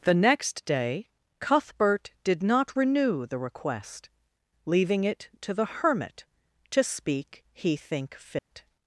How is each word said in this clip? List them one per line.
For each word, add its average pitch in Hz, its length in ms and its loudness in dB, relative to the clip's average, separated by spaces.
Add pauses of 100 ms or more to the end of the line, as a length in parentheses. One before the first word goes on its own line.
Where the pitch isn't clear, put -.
The 180 120 4
next 220 500 2
day 135 440 -4 (300)
Cuthbert - 720 0 (120)
did 180 180 0
not 247 360 0
renew 262 520 0
the 131 120 -6
request, 123 720 -8 (560)
leaving 185 380 2
it - 260 -4 (120)
to 196 140 -6
the 220 100 0
hermit 214 580 -2 (460)
to 269 140 2
speak - 680 -6
he 160 240 0
think 135 380 -8
fit. - 500 -12 (220)